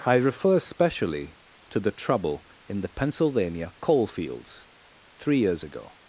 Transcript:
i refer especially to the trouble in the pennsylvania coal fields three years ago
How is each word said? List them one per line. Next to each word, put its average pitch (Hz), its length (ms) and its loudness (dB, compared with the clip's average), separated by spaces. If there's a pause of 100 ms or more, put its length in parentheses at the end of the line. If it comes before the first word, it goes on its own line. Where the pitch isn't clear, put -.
i 123 120 4
refer 135 400 4
especially 82 800 0 (320)
to 123 100 -2
the 92 120 0
trouble 87 520 -2 (240)
in 101 140 -4
the 95 80 -6
pennsylvania 110 920 -2
coal 135 260 2
fields 64 580 -10 (500)
three 143 220 0
years 92 260 2
ago 65 300 -14 (160)